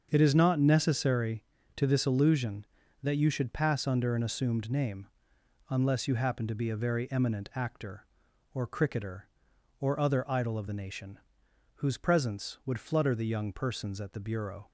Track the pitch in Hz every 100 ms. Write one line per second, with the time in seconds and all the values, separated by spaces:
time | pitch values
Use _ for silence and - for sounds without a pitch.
0 | _ 151 151 147 175 160 143 156 160 143
1 | 139 123 113 110 _ _ _ - 135 139
2 | 139 131 151 156 117 101 104 _ _ _
3 | 139 147 151 - 127 - 156 143 - 127
4 | 120 117 117 - 127 117 110 139 127 98
5 | 95 _ _ _ _ _ _ 131 135 127
6 | - 117 127 120 113 107 113 107 120 117
7 | 123 131 123 104 101 131 120 _ 104 95
8 | _ _ _ _ _ 131 120 - 151 117
9 | 101 92 - _ _ _ _ _ 139 143
10 | 147 131 127 131 117 110 101 104 95 -
11 | 98 101 _ _ _ _ _ _ 143 127
12 | - 175 127 98 - - - 120 - 156
13 | 139 113 113 110 107 - 131 - 104 98
14 | 101 107 104 110 101 95 104